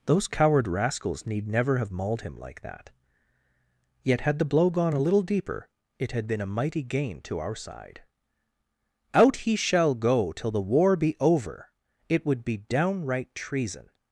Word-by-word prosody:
Those 200 - +3
coward 150 -6 +3
rascals 85 0 -3
need 105 -1 -5
never 120 +5 +1
have 110 -5 -4
mauled 100 +5 -4
him - - -11
like 65 +1 -15
that. - - -15 1.1
Yet 130 -2 +2
had 150 0 0
the 165 - +1
blow 155 +5 +4
gone 170 -2 0
a 140 - 0
little 190 +8 +4
deeper 195 0 -4 0.3
it 130 -2 -5
had 115 -3 -4
been 110 -1 -3
a - - -5
mighty 150 +11 -3
gain 130 - -4
to - - -7
our - - -5
side. - - -14 1.1
Out 230 +6 +7
he 225 -2 0
shall 170 -7 +3
go 120 +1 +1
till 115 - -5
the 105 -2 -1
war 155 - +4
be 155 -2 -1
over! 155 -3 0 0.4
It 165 0 +1
would 135 -6 -1
be 115 -3 -3
downright 130 - -2
treason.' 130 -8 -6
135 Hz, 175 wpm, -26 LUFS, 115-165 Hz, 1.1 s, Out